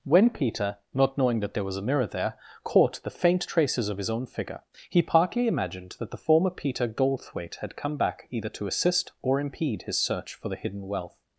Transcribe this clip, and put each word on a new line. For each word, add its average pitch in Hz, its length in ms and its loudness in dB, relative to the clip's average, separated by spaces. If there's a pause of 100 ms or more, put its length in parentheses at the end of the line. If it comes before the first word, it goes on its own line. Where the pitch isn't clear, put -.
When 190 280 6
Peter, 104 460 -2 (180)
not 131 200 4
knowing 120 260 2
that 101 120 -4
there 104 100 0
was 95 140 -2
a 101 40 -2
mirror 123 260 0
there, 95 280 -2 (280)
caught - 400 2
the 127 80 -6
faint 180 360 0
traces 131 440 0
of 98 80 -4
his 98 120 -4
own 120 160 -2
figure, - 360 -8 (280)
he 170 120 4
partly 180 440 2
imagined 92 540 -2
that 107 120 -6
the 110 60 -8
former 165 320 4
Peter 131 380 -2
Goldthwaite 123 680 -2
had - 200 -8
come 151 220 -4
back 95 340 -2
either 110 180 -4
to - 180 -4
assist - 440 0 (100)
or 135 200 2
impede 139 400 -2
his - 180 -4
search - 360 -4
for - 120 -10
the 98 80 -2
hidden 98 320 -6
wealth. 92 320 -6 (180)